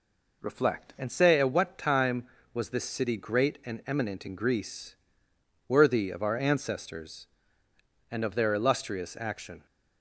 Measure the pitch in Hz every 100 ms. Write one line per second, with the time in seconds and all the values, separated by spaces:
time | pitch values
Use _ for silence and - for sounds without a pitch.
0 | _ _ _ _ 104 - 120 85 - -
1 | 131 - 175 156 135 143 185 - 151 135
2 | 127 123 123 _ _ 120 110 123 - -
3 | 123 110 - 120 139 - - 113 - 143
4 | 113 95 - 92 113 117 - - - _
5 | _ _ _ _ _ _ _ 135 147 117
6 | 95 90 104 113 139 147 - 95 - 82
7 | 80 - - _ _ _ _ _ _ _
8 | _ 117 110 98 110 104 120 127 - 98
9 | 87 - 113 104 - 85 _ _ _ _